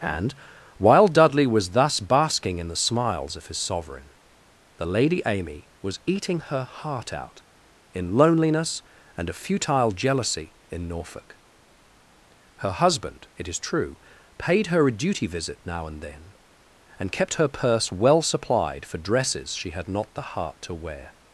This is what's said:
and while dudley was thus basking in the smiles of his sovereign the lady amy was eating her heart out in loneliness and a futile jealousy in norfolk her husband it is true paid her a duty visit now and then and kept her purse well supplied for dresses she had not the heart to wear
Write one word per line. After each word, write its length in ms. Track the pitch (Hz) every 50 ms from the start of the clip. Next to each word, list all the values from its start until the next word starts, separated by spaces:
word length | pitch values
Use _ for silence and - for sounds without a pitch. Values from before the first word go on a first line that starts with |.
and 320 | - 85 - 78 92 131 - - - - - - - - -
while 300 | - 95 107 127 175 214
dudley 380 | 196 147 160 160 151 135 147 139
was 260 | 127 110 110 95 90
thus 280 | 87 120 139 147 - -
basking 580 | 104 90 127 139 156 151 - - - 98 90
in 120 | 87 85 85
the 60 | 82
smiles 600 | - - - 117 120 123 117 92 76 69 73 -
of 100 | 82 -
his 120 | - - -
sovereign 520 | - - 98 85 82 - 69 64 67 - - _ _ _ _ _ _ _ _ _ _ _ _
the 80 | - 82
lady 360 | 85 90 110 139 160 180 180 -
amy 420 | 120 104 98 87 78 73 76 - _ _ _
was 180 | - 98 95 - _
eating 340 | - 185 196 - - 180 170
her 240 | - - 151 131 127
heart 480 | - - - - 151 143 120 - -
out 300 | - 73 64 62 - - _ _ _ _ _ _ _ _ _ _
in 240 | - 92 90 87 95
loneliness 680 | 123 151 165 165 160 160 160 151 156 165 - - - - - - - - - - -
and 100 | 87 82
a 60 | 80
futile 580 | - - - 190 - - - 143 135 123 113
jealousy 600 | 95 90 - 131 135 135 113 - - 80 78 78 _ _ _ _
in 160 | - 85 87 85
norfolk 500 | 85 85 82 - - - - _ - _ _ _ _ _ _ _ _ _ _ _ _ _ _ _ _ _ _ _ - _ _ _ _ -
her 140 | - 98
husband 560 | 90 - 160 185 160 117 - 73 69 - - - _
it 120 | - - -
is 120 | 87 -
true 380 | - - - 165 80 69 67 - - - - - - _ - -
paid 300 | - - 175 214 214 165
her 200 | 175 170 147 135
a 40 |
duty 340 | 117 101 135 190 208 - 120
visit 340 | 87 87 85 82 - 73 _ -
now 200 | 90 85 85 80
and 140 | 78 78 76
then 320 | 78 73 73 73 80 92 - _ _ _ _ _ _ _ _ _ _ _ - -
and 140 | 98 98
kept 220 | - - 208 - -
her 140 | - 156 139
purse 440 | - - - 123 117 113 - -
well 300 | 95 90 110 131 151 165
supplied 640 | 156 - - 147 - - 131 107 85 73 69 69 -
for 120 | - - 85
dresses 560 | 80 95 110 131 131 - - - 67 - -
she 160 | - - 92
had 180 | 80 92 85 -
not 260 | 92 101 - - _
the 220 | - - - -
heart 260 | 104 85 76 - _
to 120 | - - 90
wear 380 | 80 82 82 76 67 65 - - _ _ _